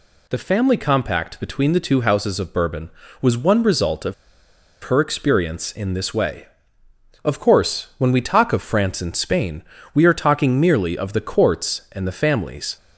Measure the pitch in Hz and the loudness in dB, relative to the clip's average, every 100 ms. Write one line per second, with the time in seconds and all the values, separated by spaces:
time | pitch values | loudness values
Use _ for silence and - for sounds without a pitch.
0 | _ _ _ 123 - 196 269 233 - 139 | _ _ _ -8 -2 0 2 0 2 0
1 | 113 87 80 - 101 - 143 175 - 135 | 0 -4 -4 -10 -10 -2 0 0 2 0
2 | 117 104 101 92 87 92 85 80 80 - | 2 0 0 -6 -4 -2 -2 -4 -12 -18
3 | - - 131 120 151 220 226 - 82 80 | -20 -2 0 2 2 2 2 2 0 -2
4 | 95 95 _ _ _ _ _ _ - 127 | -6 -8 _ _ _ _ _ _ -2 0
5 | 156 - 147 110 82 82 - - 98 92 | 0 -2 0 0 0 -6 -10 -8 -4 -4
6 | - 107 85 64 - _ _ _ - _ | -4 -2 -2 -4 -20 _ _ _ -20 _
7 | _ _ 151 143 - 160 87 - - _ | _ _ -6 0 4 4 4 -6 -12 _
8 | 131 127 120 202 233 101 - 107 95 - | 2 2 2 0 2 -2 0 -2 0 -4
9 | 87 - - 185 98 78 - - - 143 | -8 -8 -2 -2 -2 -8 -14 -20 -2 4
10 | 170 165 151 147 139 127 175 131 87 87 | 4 4 2 2 2 2 4 2 0 -4
11 | 98 107 - - 143 82 - - _ 98 | -4 -4 -2 2 4 2 -4 -8 _ -6
12 | 92 - 151 131 71 71 - - _ | -6 0 0 0 -4 -10 -12 -14 _